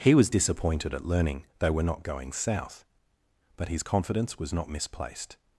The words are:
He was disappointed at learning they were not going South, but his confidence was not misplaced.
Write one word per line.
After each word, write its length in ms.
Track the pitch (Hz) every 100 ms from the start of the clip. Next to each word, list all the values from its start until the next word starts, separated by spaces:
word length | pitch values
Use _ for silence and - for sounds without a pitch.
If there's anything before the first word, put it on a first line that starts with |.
He 140 | 131
was 160 | 147 110
disappointed 640 | 98 - 80 82 78 -
at 100 | 67
learning 420 | 82 87 80 69 - _
they 100 | 82
were 140 | 80
not 200 | 82 82
going 280 | 82 69 65
South, 540 | - - 104 - - _ _ _ _ _ _ _ -
but 100 | 82
his 160 | 82
confidence 560 | - 101 87 110 117 -
was 140 | 76
not 160 | 85 76
misplaced. 680 | 76 - - 62 - - - _